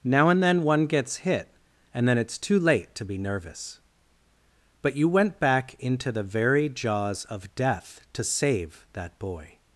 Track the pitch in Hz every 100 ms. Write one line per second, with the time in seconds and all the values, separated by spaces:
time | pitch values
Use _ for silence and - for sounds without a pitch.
0 | 127 135 160 180 185 175 151 151 156 151
1 | 123 - 185 127 - _ _ _ _ 123
2 | 123 120 113 - - 202 165 123 82 -
3 | 101 98 98 101 82 - - - _ _
4 | _ _ _ _ _ _ _ _ 143 135
5 | 160 190 202 - 139 131 127 - 127 127
6 | 135 110 98 110 120 143 151 127 117 104
7 | 101 98 - 107 - - 131 110 - -
8 | _ - 110 - 143 113 82 - _ -
9 | 87 _ 98 85 76 _ _